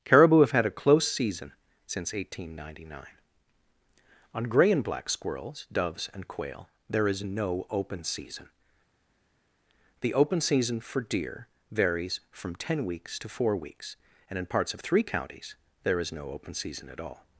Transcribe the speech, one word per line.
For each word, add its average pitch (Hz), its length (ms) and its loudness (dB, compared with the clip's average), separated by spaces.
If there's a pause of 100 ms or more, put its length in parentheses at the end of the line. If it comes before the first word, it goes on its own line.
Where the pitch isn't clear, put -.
Caribou 156 360 10
have 131 100 6
had 120 140 4
a 101 60 0
close 147 380 4
season 92 440 -4 (320)
since - 280 -8
eighteen 90 420 -8
ninety 78 340 -12
nine. 71 280 -16 (1160)
On 117 120 -2
gray 135 260 4
and 151 120 2
black 69 260 -6
squirrels, 85 640 -6
doves 87 420 -2
and 95 140 -12
quail, - 420 -10 (200)
there 107 180 2
is 98 160 -2
no 95 460 -4
open 98 340 -4
season. - 460 -10 (1500)
The 123 120 0
open 147 280 0
season 120 400 0
for - 200 -4
deer 95 460 -4 (240)
varies 90 480 0 (120)
from 87 240 -8
ten 151 300 -4
weeks - 340 -8
to 110 100 -10
four 110 260 0
weeks, - 420 -10 (320)
and 95 100 -6
in 90 80 -4
parts - 260 0
of 101 80 -12
three 214 220 2
counties - 520 -6 (280)
there 92 160 2
is 85 120 -4
no 71 200 -8
open 73 240 -10
season 69 340 -10
at 65 120 -12
all. 73 240 -12 (140)